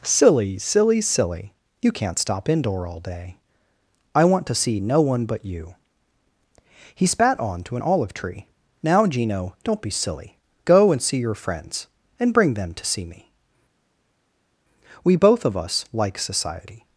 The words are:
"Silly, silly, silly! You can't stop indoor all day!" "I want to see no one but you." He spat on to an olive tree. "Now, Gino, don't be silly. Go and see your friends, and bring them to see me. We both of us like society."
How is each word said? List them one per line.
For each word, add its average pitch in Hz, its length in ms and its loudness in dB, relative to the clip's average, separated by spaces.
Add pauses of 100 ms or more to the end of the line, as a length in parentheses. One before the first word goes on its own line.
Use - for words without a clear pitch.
"Silly, 110 540 4
silly, 214 440 2
silly! 92 520 -2 (280)
You 240 100 2
can't 87 280 -4
stop 98 300 -4
indoor 107 380 -2
all 85 120 -12
day!" 90 380 -12 (760)
"I 156 120 4
want 180 220 2
to 120 80 -4
see 110 240 -2
no 123 220 2
one 127 240 0
but 110 200 -8
you." 87 300 -10 (1160)
He - 120 0
spat 240 340 2
on 90 240 -4
to 120 140 -6
an 120 60 -4
olive 160 320 0
tree. - 340 -10 (360)
"Now, 190 240 4
Gino, 107 560 -2
don't 214 180 -2
be - 100 -6
silly. - 480 -8 (260)
Go 196 260 6
and 135 100 0
see - 180 -2
your 117 160 -2
friends, 82 520 -8 (320)
and 240 140 2
bring 190 220 4
them 90 200 -4
to - 100 -14
see 92 200 -6
me. - 260 -18 (1700)
We 185 120 4
both 208 300 4
of 98 120 0
us - 340 -6
like 107 260 -2
society." 95 680 -8 (100)